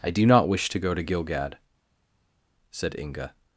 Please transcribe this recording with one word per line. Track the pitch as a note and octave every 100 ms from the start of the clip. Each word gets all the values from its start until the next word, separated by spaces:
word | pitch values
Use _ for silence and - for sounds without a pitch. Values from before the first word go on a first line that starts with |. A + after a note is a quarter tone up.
"I | F2+
do | F2
not | A2 B2 E2+
wish | G2 -
to | F#2
go | F2+
to | E2+
Gilgad," | D#2+ F2 D2+ C#2+ C#2+ - _ _ _ _ _ _ _ _ _ _ _
said | - - -
Inga. | D2 C#2+ C2 _ _